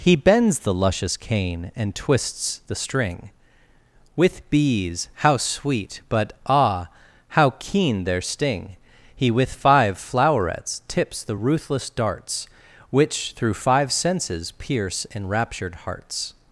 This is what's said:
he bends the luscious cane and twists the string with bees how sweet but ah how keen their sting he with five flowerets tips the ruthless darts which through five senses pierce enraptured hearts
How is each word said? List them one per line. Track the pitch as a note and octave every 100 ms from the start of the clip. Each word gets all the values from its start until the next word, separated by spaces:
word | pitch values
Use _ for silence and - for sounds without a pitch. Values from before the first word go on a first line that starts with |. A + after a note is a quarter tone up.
he | -
bends | E3+ F#3 F3 A#3 D#3+
the | -
luscious | F#2 F#2+ - F#2+
cane | - - A2 F#2 E2+ E2+
and | - G#2
twists | - - C3+ - - - - -
the |
string | G#2+ - C3+ G#2 F2 G2+ _ _ _ _ _ _ _ _
with | - F3+ - -
bees | D3 D3 A2 F2+ F2 - -
how | D3+ C3
sweet | - - C#3+ B2 F#2+ - _
but | A2 G#2+ - -
ah | C#3 B2 F#2 E2+ - - _ _
how | - C#3+ -
keen | - G3+ E3+ G2+ F2+
their | F2+
sting | - - C#3+ F#2 F2+ F#2 _ - -
he | - B2+
with | A2+ B2+
five | - C#3 C#3 G#2+ F#2
flowerets | - B2 D3 C3+ F2 E2+ - - -
tips | F3+ E3 -
the | -
ruthless | G#2 A#2 D#3 - C3+ -
darts | - G#2+ - - - - - - - -
which | C3 D3+ - - -
through | A#2 G2+
five | - C3 C#3
senses | - E3+ F#3 - E2+ F2 -
pierce | - C3 F#2+ - - G#2+
enraptured | F#2+ G#2+ A#2 - F#2 E2+ -
hearts | F2 _ - - _ _